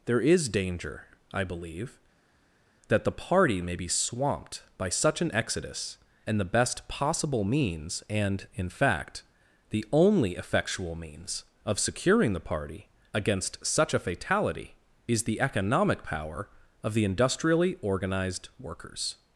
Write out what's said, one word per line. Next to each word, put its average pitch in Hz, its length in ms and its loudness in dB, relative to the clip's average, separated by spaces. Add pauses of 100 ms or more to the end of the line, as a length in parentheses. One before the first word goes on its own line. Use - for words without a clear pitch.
There 120 160 2
is 151 280 4
danger, 90 580 -2 (260)
I 98 100 -2
believe, 87 580 -8 (880)
that 110 140 4
the - 80 2
party 139 520 2
may 87 120 -4
be 90 140 -6
swamped - 760 -2 (140)
by 92 120 -4
such - 320 2
an 170 120 0
exodus - 640 -4 (280)
and 107 160 0
the 90 100 -4
best - 380 0
possible 143 560 0
means 95 640 -2
and, 101 440 0
in 90 160 -4
fact, 101 540 -2 (460)
the 107 240 -2
only 160 420 6
effectual 87 600 -2
means 82 500 -10 (200)
of 107 140 0
securing 185 540 4
the 85 80 -2
party 76 480 -8 (240)
against 101 520 0
such - 280 2
a 123 60 2
fatality 107 760 -2 (320)
is 117 160 2
the 110 160 -2
economic 131 640 2
power 78 460 -8 (340)
of 107 100 -2
the 107 120 4
industrially 165 680 2
organized 95 760 -2 (100)
workers. - 600 -10 (180)